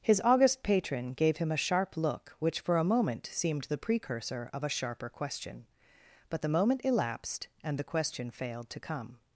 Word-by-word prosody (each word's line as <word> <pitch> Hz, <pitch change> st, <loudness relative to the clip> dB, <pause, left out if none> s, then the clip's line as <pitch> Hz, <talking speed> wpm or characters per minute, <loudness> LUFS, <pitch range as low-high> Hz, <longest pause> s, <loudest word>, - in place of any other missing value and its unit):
His 215 Hz, -3 st, +6 dB
august 260 Hz, +1 st, +7 dB
patron 140 Hz, -11 st, +1 dB
gave 160 Hz, +2 st, +3 dB
him 165 Hz, -1 st, -1 dB
a 155 Hz, -, 0 dB
sharp 185 Hz, +5 st, +1 dB
look 160 Hz, -2 st, -3 dB
which 160 Hz, 0 st, +1 dB
for 175 Hz, -1 st, +2 dB
a 165 Hz, -, +4 dB
moment 225 Hz, +6 st, +1 dB
seemed 155 Hz, -6 st, -1 dB
the 150 Hz, -, -2 dB
precursor 130 Hz, -, -3 dB
of 140 Hz, +1 st, -7 dB
a 150 Hz, -, 0 dB
sharper 120 Hz, -3 st, -3 dB
question; 120 Hz, -, -7 dB, 0.6 s
but 160 Hz, -, -3 dB
the 155 Hz, -, -1 dB
moment 205 Hz, +12 st, +3 dB
elapsed 230 Hz, -, -1 dB
and 150 Hz, -3 st, -2 dB
the 145 Hz, -, -2 dB
question 140 Hz, -6 st, -2 dB
failed 120 Hz, -1 st, -7 dB
to -, -, -8 dB
come. 120 Hz, -6 st, -8 dB
155 Hz, 185 wpm, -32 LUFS, 130-190 Hz, 0.6 s, august